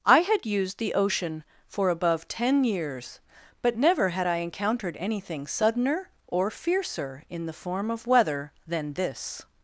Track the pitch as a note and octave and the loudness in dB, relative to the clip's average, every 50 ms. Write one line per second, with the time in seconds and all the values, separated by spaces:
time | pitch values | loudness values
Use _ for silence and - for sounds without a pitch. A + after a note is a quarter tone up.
0 | _ F#3+ A#3 D#4 F4 F#4 A4 F#4+ - A3 G3+ G3+ F#3+ F#3 - - A3+ A3 - G3+ | _ 8 6 6 8 4 0 0 0 0 0 0 0 -2 -2 -4 -4 0 2 2
1 | G3 G3+ - - F3+ D#3+ D#3+ D#3 - _ _ _ _ _ - - G3 F#3 F3 E3 | 2 2 0 -2 -4 -4 -6 -8 -12 _ _ _ _ _ -2 0 2 2 2 2
2 | F3+ E3+ E3 D#3+ - _ - - A#3 B3+ C#4 C#4+ C4 A#3 G#3 F3+ D#3+ D3 C3+ B2+ | 2 2 2 2 -2 _ -6 -2 0 2 4 4 4 2 2 0 -2 -4 -6 -8
3 | - - - - _ _ _ - - - _ _ - A#3+ A#3 A3+ B3+ E4 F#4 D#4+ | -10 -14 -18 -20 _ _ _ -20 -20 -20 _ _ -2 0 0 4 2 2 4 4
4 | G#3+ F3+ E3+ F#3+ F3+ F3+ E3+ E3+ E3+ E3+ - - G#3 G#3 A#3+ A#3 - F3 D#3 - | 2 0 0 0 0 0 0 -2 -4 -6 -6 -2 -2 -2 -2 -2 -4 -6 -6 -4
5 | D#3+ G#3 A3 G3+ - - E3 C#3+ C#3 - - - G#3+ A3 A3+ A#3+ B3 C4 D4+ F4+ | -4 -4 -4 -4 -4 -6 -6 -6 -6 -6 -2 2 2 2 2 2 0 0 0 -2
6 | F#4 - _ _ _ - - F3+ F#3 G#3+ - - - E4 F4 F#4+ F4+ - - - | -6 -10 _ _ _ -4 0 0 0 0 -4 -4 -2 0 0 0 -2 -4 -6 -6
7 | C#3+ C3+ C3+ C#3 - _ E3+ E3+ E3+ E3 D#3 - - F3+ F3+ F#3+ G#3 A3 A3+ A3 | -6 -6 -8 -14 -12 _ -8 -6 -6 -6 -8 -8 -6 -4 -4 -2 -2 -2 -4 -4
8 | - A#3+ B3+ B3 G#3+ E3 D3 C#3+ C#3+ D3 _ _ _ D#3+ E3+ D#3+ D3 D3 C#3+ F#3 | 0 4 4 4 4 4 0 -4 -6 -8 _ _ _ -4 -4 -2 -2 -4 -2 -2
9 | F#3+ D3+ A#2+ - - - - - - _ _ _ | -2 -2 -4 -6 -10 -10 -10 -12 -14 _ _ _